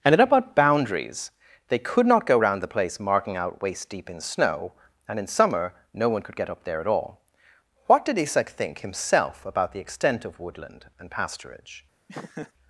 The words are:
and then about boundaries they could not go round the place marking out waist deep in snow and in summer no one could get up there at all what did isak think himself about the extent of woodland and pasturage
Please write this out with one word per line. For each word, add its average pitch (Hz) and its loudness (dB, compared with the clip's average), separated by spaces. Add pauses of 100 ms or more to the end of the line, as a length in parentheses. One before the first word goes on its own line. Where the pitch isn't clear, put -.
and 143 6
then 165 6
about 262 4
boundaries 120 2 (380)
they 120 0
could - 2
not 233 4
go 131 4
round 101 2
the 90 -6
place 92 -2
marking 98 0
out 90 -6
waist 95 -6
deep 92 -12
in 85 -12
snow 90 -2 (340)
and 107 -6
in 98 -6
summer 95 2 (200)
no 113 0
one 104 0
could - -18
get 90 -4
up - -12
there 80 -6
at 85 -4
all - -2 (680)
what 277 6
did 269 0
isak 139 0
think 104 -8
himself - -2
about 95 -2
the 101 -8
extent 120 -2
of 92 -12
woodland 82 -14 (140)
and 90 -18
pasturage - -10 (880)